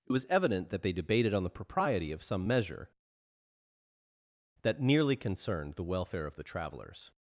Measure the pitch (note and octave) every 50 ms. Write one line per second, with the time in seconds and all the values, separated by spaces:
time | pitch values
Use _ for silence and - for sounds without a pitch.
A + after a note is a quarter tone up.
0 | _ - B2+ C3 C3 - F3+ F#3+ F#3 D3+ G#2 F#2 F2+ - - F2+ - G2 F2 F2+
1 | E2 - G#2 A#2 A#2 A2 G2+ G2 F2+ F2 - - G2 - - F#3 F#3+ D3 A#2+ F2+
2 | E2 D2+ D#2 - - - G#2+ F#2+ F#2 G#2 B2+ B2+ G#2+ F2 D2+ - - - _ _
3 | _ _ _ _ _ _ _ _ _ _ _ _ _ _ _ _ _ _ _ _
4 | _ _ _ _ _ _ _ _ _ _ _ _ - A2+ A2 D3 C3 B2+ C#3+ D3+
5 | D#3 C#3 C3+ B2+ - A#2 F#2 - - - G2 D#2+ D2 D2 C#2+ - F2+ E2+ F#2 F#2
6 | F2+ - - F2 D2+ D2+ - - D2 - - F2+ E2 D2+ D2 A#1+ G1+ G1+ - -
7 | - - _ _ _ _